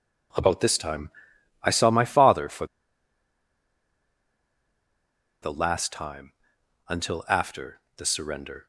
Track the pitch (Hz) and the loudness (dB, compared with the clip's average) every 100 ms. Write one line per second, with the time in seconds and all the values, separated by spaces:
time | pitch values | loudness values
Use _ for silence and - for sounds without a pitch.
0 | _ _ _ - 95 85 117 - 80 76 | _ _ _ 2 2 4 0 0 -4 -8
1 | 73 - - _ _ _ - - 117 117 | -10 -16 -20 _ _ _ -2 4 4 4
2 | 123 - 131 90 73 - - _ _ _ | 2 6 6 6 -2 -8 -10 _ _ _
3 | _ _ _ _ _ _ _ _ _ _ | _ _ _ _ _ _ _ _ _ _
4 | _ _ _ _ _ _ _ _ _ _ | _ _ _ _ _ _ _ _ _ _
5 | _ _ _ _ 78 73 85 85 - - | _ _ _ _ -8 -2 0 0 -4 -8
6 | 78 71 69 _ _ _ _ _ - 87 | -12 -12 -20 _ _ _ _ _ -8 -6
7 | - 85 - 95 87 - 67 - _ - | -4 -6 0 -2 -2 -8 -14 -16 _ -8
8 | 76 - 76 71 71 67 | -6 -4 -6 -8 -10 -14